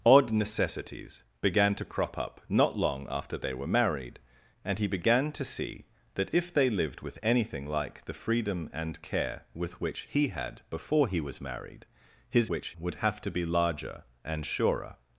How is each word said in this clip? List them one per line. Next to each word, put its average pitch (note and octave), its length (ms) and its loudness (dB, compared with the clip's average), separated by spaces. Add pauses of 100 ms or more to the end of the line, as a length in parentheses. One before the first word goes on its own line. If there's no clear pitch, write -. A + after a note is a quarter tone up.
Odd B2+ 260 10
necessities F#2+ 920 -2 (180)
began G2+ 340 4
to - 100 -6
crop - 320 -2
up - 320 -6
not A#2+ 260 4
long D2 320 0
after C#2 300 -4
they C2 160 -4
were C2+ 140 -4
married, D#2+ 520 0 (460)
and G2 140 -2
he G#2+ 80 0
began A2+ 460 2
to C3 120 -6
see - 400 -6 (300)
that - 180 -2
if E3+ 180 0
they C3+ 200 2
lived E2+ 300 -2
with C#2 200 -10
anything A2 460 0
like D2+ 380 -4
the - 80 -8
freedom G#2 600 -2
and D#2+ 300 -6
care C2+ 500 -4
with E2+ 260 -6
which - 300 -4
he C#3+ 220 0
had B1 400 -6
before C3 400 2
he F2 100 0
was C#2+ 220 -6
married, A1 440 -10 (440)
his A#2 200 2
which E2 300 -4
would E2+ 180 -2
have - 280 -2
to G2 80 -2
be E2+ 140 -2
larger E2 580 0 (200)
and D#2 220 -2
surer. C#2 520 0 (220)